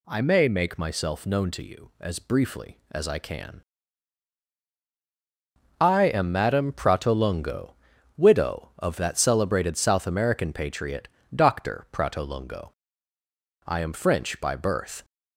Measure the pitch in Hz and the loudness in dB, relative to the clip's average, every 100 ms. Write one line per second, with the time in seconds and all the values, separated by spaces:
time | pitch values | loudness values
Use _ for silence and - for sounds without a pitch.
0 | - 107 139 190 143 95 87 - 80 - | -6 -2 2 4 4 2 -2 -2 -6 -4
1 | 82 76 98 98 92 - - - 82 _ | -4 -4 -2 0 0 -4 -12 -16 -20 _
2 | - - - 127 131 - - - _ 76 | -8 -8 0 0 0 -4 -14 -18 _ -8
3 | 78 73 - 71 50 76 _ _ _ _ | -6 -6 -8 -10 -12 -18 _ _ _ _
4 | _ _ _ _ _ _ _ _ _ _ | _ _ _ _ _ _ _ _ _ _
5 | _ _ _ _ _ _ _ _ 180 190 | _ _ _ _ _ _ _ _ 4 6
6 | 196 104 90 92 110 139 139 - 104 92 | 4 2 0 2 2 2 -2 0 2 4
7 | 120 110 110 85 73 - - _ _ _ | 2 2 2 0 -4 -8 -12 _ _ _
8 | _ - 196 190 65 50 - - 90 85 | _ 4 6 6 2 -4 -14 -6 -4 -2
9 | 85 - - 113 101 98 87 82 - 98 | -2 2 4 4 4 2 0 0 2 2
10 | - 90 120 117 85 73 73 - 71 69 | 0 -2 0 0 -4 -4 -6 -6 -8 -8
11 | - _ _ 127 151 - - 50 - - | -12 _ _ 2 2 2 -10 -10 -10 -4
12 | 71 - 73 67 64 - - _ _ _ | -4 -4 -8 -10 -10 -12 -14 _ _ _
13 | _ _ _ _ _ _ - 85 82 78 | _ _ _ _ _ _ -6 -4 -4 -2
14 | 185 107 - - 71 69 92 78 - - | 0 0 -2 -6 -6 -4 -4 -4 -6 -16
15 | _ _ _ | _ _ _